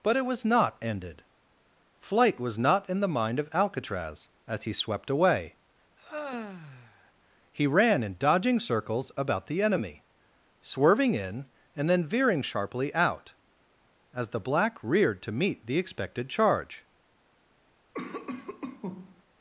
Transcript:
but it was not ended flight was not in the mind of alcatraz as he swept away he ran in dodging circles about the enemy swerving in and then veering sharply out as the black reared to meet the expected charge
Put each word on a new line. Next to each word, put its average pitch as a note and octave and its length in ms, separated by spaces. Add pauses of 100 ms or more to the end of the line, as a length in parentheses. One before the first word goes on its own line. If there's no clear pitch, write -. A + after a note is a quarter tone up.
but A3+ 140
it C4 80
was B3 180
not G#3+ 380
ended F#2+ 440 (720)
flight A3+ 420
was A#2+ 180
not D3+ 320
in F#3 120
the G3+ 60
mind A#2+ 300
of D3 160
alcatraz G#2 760 (180)
as A2+ 160
he A2 100
swept - 380
away C#3 460 (1900)
he D3 140
ran F3 360
in G2 160
dodging F#3 420
circles A#2 580
about C3 280
the F3 160
enemy C#3+ 440 (560)
swerving G3+ 520
in G#2 340 (260)
and D3+ 160
then F3+ 160
veering G3+ 360
sharply B2 520
out D#3 400 (800)
as B2 160
the A#2 100
black E3 420
reared B2+ 400
to - 80
meet C#3+ 360
the C3 120
expected B2+ 520
charge C#3 560 (2500)